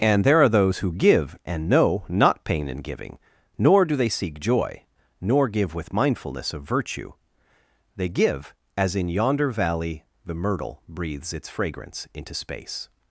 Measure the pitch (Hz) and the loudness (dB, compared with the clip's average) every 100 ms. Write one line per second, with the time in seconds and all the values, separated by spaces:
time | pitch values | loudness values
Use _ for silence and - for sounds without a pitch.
0 | 110 101 113 160 135 107 95 92 92 85 | 4 4 6 6 6 6 4 2 -4 2
1 | 190 120 73 82 - 82 82 143 113 98 | 4 4 2 -10 -6 -4 2 4 4 0
2 | - 92 151 - - 80 71 65 67 65 | -2 4 4 2 -2 -2 -2 -6 -8 -10
3 | 50 - _ _ _ - 120 196 170 143 | -12 -16 _ _ _ 2 6 6 4 2
4 | 117 - 85 76 82 123 53 50 _ _ | 0 -2 -6 -4 0 0 0 -8 _ _
5 | _ _ 92 139 131 104 92 82 80 101 | _ _ 0 2 2 0 0 -2 -4 0
6 | 143 123 76 65 - 76 73 127 - - | 0 0 -4 -8 -8 -8 -4 -4 -4 -8
7 | 50 - _ _ _ _ _ _ _ 104 | -10 -16 _ _ _ _ _ _ _ -6
8 | 92 104 220 69 - _ _ - 95 95 | -4 0 0 0 -10 _ _ -2 0 0
9 | 87 90 120 143 143 113 87 85 82 76 | -2 0 0 0 -2 0 -2 0 -4 -8
10 | _ _ 87 82 98 92 60 - - 82 | _ _ -10 -4 -2 -2 -4 -10 -14 -8
11 | 82 73 - 78 - - 92 76 - - | -6 -6 -8 -10 -10 -6 -6 -6 -14 -14
12 | - 78 73 78 - 65 - - - _ | -12 -12 -10 -12 -10 -12 -10 -14 -14 _
13 | _ | _